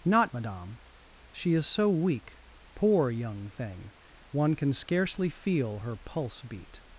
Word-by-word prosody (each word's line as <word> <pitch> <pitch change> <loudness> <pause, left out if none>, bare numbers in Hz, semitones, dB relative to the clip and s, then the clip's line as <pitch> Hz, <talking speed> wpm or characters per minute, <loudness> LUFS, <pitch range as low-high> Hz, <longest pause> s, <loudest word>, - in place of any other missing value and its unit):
"Not 215 +1 +5
madame, 110 -3 -8 0.5
she 170 -2 0
is 160 -3 +3
so 210 -1 +4
weak. 165 - 0 0.4
Poor, 200 - +5
young 110 -3 -6
thing! 105 -1 -10 0.4
One 150 +2 +3
can 140 -2 +1
scarcely 180 - 0
feel 135 - -1
her 115 +2 -6
pulse 125 +3 -6
beat." 115 -8 -14
135 Hz, 135 wpm, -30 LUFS, 110-175 Hz, 0.5 s, Not